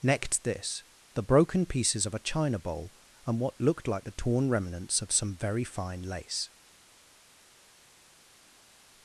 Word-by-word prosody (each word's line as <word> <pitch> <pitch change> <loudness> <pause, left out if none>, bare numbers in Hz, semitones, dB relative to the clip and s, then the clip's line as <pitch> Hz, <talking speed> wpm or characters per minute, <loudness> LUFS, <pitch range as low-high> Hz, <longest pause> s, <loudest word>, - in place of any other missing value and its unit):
Next 135 0 +3
this, - - -3 0.3
the - - -1
broken 165 - +5
pieces 115 - +3
of 110 - -6
a - - -4
china 150 -5 0
bowl 85 0 -8 0.4
and 115 -1 0
what 135 +2 -3
looked 155 -2 +2
like 100 -5 -2
the 110 - -10
torn 125 +5 +1
remnants 95 -7 +1
of - - -9
some 100 -2 +4
very 110 +5 -2
fine 90 -5 -7
lace. 90 -3 -4
110 Hz, 140 wpm, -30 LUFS, 95-130 Hz, 0.4 s, broken